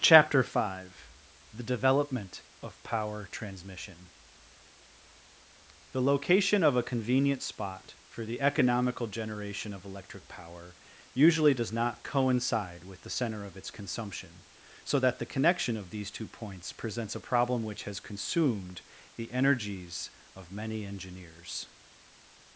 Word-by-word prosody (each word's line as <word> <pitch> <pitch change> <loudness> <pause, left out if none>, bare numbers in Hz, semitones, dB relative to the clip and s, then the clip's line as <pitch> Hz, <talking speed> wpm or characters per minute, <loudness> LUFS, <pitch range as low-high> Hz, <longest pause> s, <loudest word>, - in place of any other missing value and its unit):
CHAPTER 155 -4 +10
five 95 -6 -3 0.4
THE 115 - -8
DEVELOPMENT 130 -3 +1 0.2
OF - - -11
POWER 105 -2 -3
TRANSMISSION 95 -2 -9 1.8
The 130 - 0
location 180 +9 +4
of 145 -5 +5
a 125 - +4
convenient 130 +4 +1
spot 95 -1 -6
for 115 - -8
the 115 +4 -5
economical 125 -4 +3
generation 105 -1 -5
of 100 -1 -12
electric 100 -1 -12
power 85 0 -14 0.4
usually 155 +2 +7
does 120 -3 -3
not 115 0 -1
coincide 120 - +1
with 95 -1 -14
the - - -13
center 110 -4 -2
of 95 -2 -12
its 95 - -8
consumption, 100 0 -8 0.4
so 140 - +2
that 130 -1 +3
the 120 - -3
connection 135 -2 +2
of 100 -5 -8
these 105 -1 -6
two 110 -1 -7
points 100 -5 -9
presents 115 -1 -5
a - - -12
problem 120 -1 +2
which 105 -1 -6
has 105 -1 -6
consumed 105 - -1 0.3
the 115 0 -6
energies 105 -10 0 0.2
of 95 -1 -15
many 110 +1 -5
engineers. 90 -3 -8
110 Hz, 130 wpm, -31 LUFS, 95-130 Hz, 1.8 s, CHAPTER